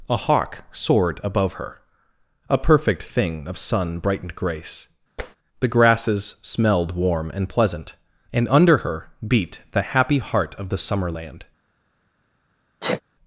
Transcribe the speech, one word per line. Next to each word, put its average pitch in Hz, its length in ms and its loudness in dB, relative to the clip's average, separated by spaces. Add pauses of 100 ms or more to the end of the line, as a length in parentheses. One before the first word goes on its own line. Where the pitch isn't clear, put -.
A 117 80 0
hawk - 540 -2
soared 92 520 2
above 98 300 0
her, - 280 -12 (680)
a 135 80 2
perfect 143 460 4
thing 82 440 -4
of 90 100 -6
sun 85 420 0
brightened 98 360 -4
grace, - 520 -6 (720)
the 127 80 0
grasses 113 720 2
smelled 92 500 2
warm 87 380 -2
and 92 180 -4
pleasant, 90 480 -2 (360)
and 120 160 0
under 156 300 6
her - 340 -6 (160)
beat 107 360 -2 (100)
the 101 100 0
happy 131 360 0
heart 98 380 -2
of 95 140 -10
the 95 80 0
summer 95 340 0
land. 82 360 -12 (1800)